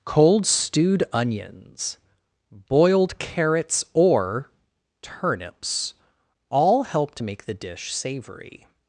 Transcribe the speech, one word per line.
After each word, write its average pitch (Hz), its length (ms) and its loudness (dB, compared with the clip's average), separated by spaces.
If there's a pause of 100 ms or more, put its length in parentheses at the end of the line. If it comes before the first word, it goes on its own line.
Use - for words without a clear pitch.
Cold 185 440 4
stewed 185 560 0 (100)
onions, 104 840 -6 (520)
boiled 180 680 2
carrots 160 760 -2
or 127 560 2 (540)
turnips, - 880 -8 (560)
all 180 340 2
help 151 300 -2
to - 100 -10
make 101 220 -8
the 110 100 -6
dish 92 400 -10
savory. 98 760 -12 (180)